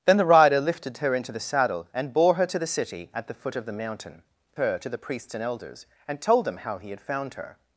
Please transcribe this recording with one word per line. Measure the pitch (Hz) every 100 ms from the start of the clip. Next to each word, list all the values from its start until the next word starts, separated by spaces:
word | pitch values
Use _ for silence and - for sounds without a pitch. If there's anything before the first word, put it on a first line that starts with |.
| -
"Then | 202
the |
rider | 170 165 151 143
lifted | 147 165 - 120
her | 143
into | 127 120
the | 113
saddle | - 143 127 87 85
and | - 143
bore | 120 170
her | 170 180
to | 180
the | 160
city | - 120 90 85
at | 113 110
the |
foot | 117 135
of | 123 113
the | 104
mountain | 113 107 - 80 _ _ _ -
her | 123 92
to | 127
the | 117
priests | - 127 -
and | 113
elders, | 117 120 76 62 - _ -
and | 147
told | - 240
them | 170 92
how | 117 98
he | 101
had | 98
found | - 139 139
her. | - - - _